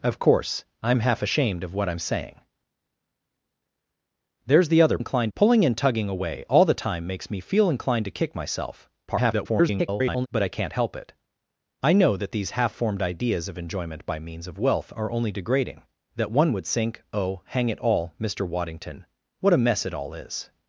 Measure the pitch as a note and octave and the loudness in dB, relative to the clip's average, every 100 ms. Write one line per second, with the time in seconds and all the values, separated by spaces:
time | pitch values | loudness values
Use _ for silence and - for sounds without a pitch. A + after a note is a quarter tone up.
0 | B2+ - - G2+ - - _ _ A2+ B2 | -2 2 4 4 2 -10 _ _ 0 2
1 | A#2+ A2+ G#2 - B2 F2 F2 G2 F#2+ E2+ | 2 0 0 0 0 -2 -4 -2 -2 -2
2 | - G#2 A1 - _ _ _ _ _ _ | -4 -4 -6 -16 _ _ _ _ _ _
3 | _ _ _ _ _ _ _ _ _ _ | _ _ _ _ _ _ _ _ _ _
4 | _ _ _ _ G#2+ D3+ D#3+ D#3+ D#3 F2 | _ _ _ _ 4 4 6 4 4 2
5 | - B2+ A2+ - G#3+ A#3+ D#3 A2+ C#3 A2+ | 0 -2 -2 2 4 6 4 2 0 0
6 | G2+ F#2+ F2 D2+ - C#3 F3 B2 A2 E2+ | -2 -2 -4 -4 2 4 4 2 -2 -4
7 | E2+ F#2+ - G2 - G3+ G3 C3 - A#2+ | -4 -6 -6 -8 -2 2 2 0 0 -2
8 | G2 - D#3+ - D2+ - D2 - _ _ | -2 -4 -4 -4 -6 -6 -6 -10 _ _
9 | - F#2+ A#2+ G#2+ - A2 E3+ G2 F2+ G#2 | -6 0 2 0 0 2 2 2 -2 0
10 | C3 B2+ B2+ A#2 G2 - F2+ - A#2+ - | 0 0 -2 0 0 0 -2 -2 -2 -4
11 | - _ _ _ _ _ _ _ C#3 G3 | -14 _ _ _ _ _ _ _ 4 6
12 | E3+ F#2+ G2 G#2+ F#2+ - A#2+ - A2+ G2 | 6 4 -2 -2 -4 -2 -2 0 -2 0
13 | F2+ F2 B2 F#2 E2+ F2 E2+ F#2+ E2+ D#2 | -2 0 0 0 -2 -8 -6 -6 -6 -8
14 | - D#2 D#2+ E2 F2 F2 B2+ F2+ - - | -6 -6 -6 -10 -10 -2 0 0 -4 -6
15 | G#2+ A#2 A2+ G2 F#2 C3+ F#2+ - _ _ | -4 -2 -2 -4 -2 -2 -2 -8 _ _
16 | _ A2+ G#2+ A#2 E3+ G2+ - A#2+ A2+ - | _ -6 0 2 2 0 -2 -2 -2 -6
17 | _ G#2+ F#2+ F#2+ _ C3 A#2+ - A#2 F#2+ | _ -4 -4 -6 _ -2 -2 0 0 0
18 | E2+ _ G#2+ - F#2 F2 E2+ D#2+ - C#2+ | -2 _ -6 -4 -4 -2 -4 -8 -12 -14
19 | - _ _ _ G3 E3 A#2+ G#2+ F#2 D2+ | -18 _ _ _ 2 4 4 0 -4 -6
20 | C#2+ E2 C2 - - _ | -8 -10 -10 -12 -14 _